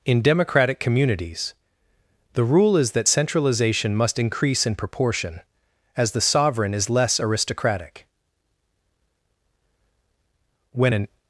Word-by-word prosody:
In 120 -3 +1
democratic 145 -4 +2
communities 115 - -2 0.8
the 120 - 0
rule 185 - +4
is 135 -9 +1
that 115 -2 +3
centralization 120 - +1
must 115 0 0
increase 125 +3 0
in 110 -4 -3
proportion 105 -5 -4 0.5
as 120 -3 0
the 115 - -4
sovereign 115 -4 +2
is 105 0 -2
less 125 -1 +2
aristocratic. 110 -1 -3 2.7
When 125 -1 +1
an 105 -2 -2
120 Hz, 105 wpm, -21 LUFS, 110-135 Hz, 2.7 s, rule